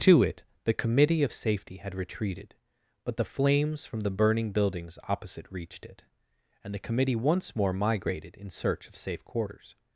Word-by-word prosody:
To 185 Hz, -4 st, +10 dB
it -, -, -2 dB, 0.2 s
the 115 Hz, -, +3 dB
Committee 145 Hz, +9 st, +4 dB
of 140 Hz, -, +3 dB
Safety 100 Hz, -4 st, -2 dB
had 100 Hz, -1 st, -8 dB
retreated, 95 Hz, +1 st, -5 dB, 0.5 s
but -, -, -4 dB
the -, -, +3 dB
flames 145 Hz, +2 st, +2 dB
from 110 Hz, -, -6 dB
the 105 Hz, -1 st, 0 dB
burning 110 Hz, +2 st, +3 dB
buildings 95 Hz, -5 st, 0 dB
opposite 100 Hz, -4 st, -4 dB
reached 85 Hz, -3 st, -9 dB
it, -, -, -18 dB, 0.6 s
and 100 Hz, -, -7 dB
the 100 Hz, -, -4 dB
committee 125 Hz, +4 st, +1 dB
once 155 Hz, +11 st, +2 dB
more 100 Hz, -4 st, +2 dB
migrated 105 Hz, +2 st, -1 dB
in 100 Hz, 0 st, -11 dB
search 85 Hz, -, -2 dB
of -, -, -23 dB
safe -, -, -6 dB
quarters. -, -, -5 dB
105 Hz, 175 wpm, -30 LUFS, 95-130 Hz, 0.6 s, To